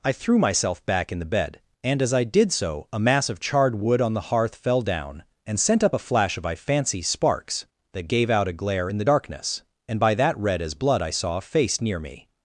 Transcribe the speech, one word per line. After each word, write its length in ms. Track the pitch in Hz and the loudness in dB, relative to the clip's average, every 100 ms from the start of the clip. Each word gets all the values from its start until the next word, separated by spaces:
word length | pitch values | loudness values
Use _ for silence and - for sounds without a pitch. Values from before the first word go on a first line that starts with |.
I 80 | 139 | -2
threw 280 | - - 240 | -2 2 4
myself 440 | 120 95 101 90 - | 4 2 -2 -4 -2
back 240 | 95 87 | -2 0
in 80 | 90 | -6
the 60 | |
bed, 360 | 82 104 73 - _ _ | -2 -2 -2 -8 _ _
and 180 | 127 139 | -4 0
as 120 | 127 | 0
I 100 | 127 | 0
did 280 | 117 190 220 | 2 2 2
so 360 | - 87 76 - | 0 -2 -4 -6
a 80 | 104 | 0
mass 300 | 113 139 131 | 2 2 0
of 100 | 104 | -6
charred 400 | - 143 135 107 | -2 2 2 2
wood 220 | 107 120 | 0 2
on 120 | 117 | 2
the 160 | 107 - | -2 0
hearth 260 | 120 113 | 0 0
fell 260 | - 123 127 | -2 -2 0
down 420 | 101 85 71 71 - _ | 0 -4 -6 -14 -20 _
and 140 | - 107 | -6 -2
sent 240 | - 220 | 2 4
up 120 | 214 | 2
a 60 | 120 | 0
flash 380 | - 120 98 - | 0 2 2 0
of 80 | |
I 100 | 85 | -6
fancy 460 | 82 - 143 135 95 | -6 -2 -2 -2 -4
sparks, 640 | 82 - 156 85 - - - _ _ | -6 0 0 0 -4 -10 -10 _ _
that 140 | 95 82 | -10 -2
gave 220 | 120 117 | 0 2
out 180 | 107 95 | 2 2
a 60 | |
glare 360 | 85 101 95 90 | -2 -2 -2 -2
in 100 | 104 | 0
the 60 | |
darkness, 600 | 107 143 - 71 - - _ _ - | 2 2 0 -10 -8 -10 _ _ -6
and 120 | 110 | 2
by 140 | 110 107 | 2 4
that 220 | 147 - | 2 2
red 240 | 101 90 | -2 0
as 120 | 82 | -2
blood 280 | 76 135 120 | -2 0 0
I 100 | 80 | -2
saw 260 | - 87 87 | -4 -4 -4
a 40 | |
face 380 | - 165 113 - | -2 0 0 -2
near 200 | 113 90 | -2 -4
me. 280 | 76 67 _ _ | -8 -14 _ _